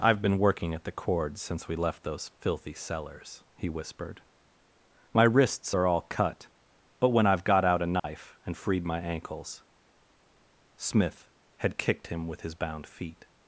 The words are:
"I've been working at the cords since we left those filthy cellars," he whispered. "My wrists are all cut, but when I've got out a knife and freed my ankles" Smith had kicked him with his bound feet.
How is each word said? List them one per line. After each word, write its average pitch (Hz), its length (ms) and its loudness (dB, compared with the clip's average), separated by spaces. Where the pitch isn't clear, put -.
"I've 107 180 4
been 98 180 2
working 95 340 2
at 80 100 -6
the - 80 -8
cords 80 520 -2
since - 240 -6
we 85 80 -4
left 82 280 -2
those 78 260 -8
filthy 78 320 -4
cellars," - 720 -12
he - 140 -6
whispered. 82 540 -10
"My 113 80 8
wrists 117 540 4
are 92 140 2
all 85 160 2
cut, - 440 -2
but 127 80 4
when 117 180 4
I've 95 160 4
got 95 220 4
out 87 180 2
a 85 40 0
knife 87 600 -6
and 90 100 -6
freed 92 280 -2
my 82 160 -4
ankles" 80 640 -8
Smith - 540 -2
had 92 220 -4
kicked - 280 -4
him 82 220 -6
with 80 140 -10
his 82 120 -8
bound 78 320 -8
feet. - 400 -12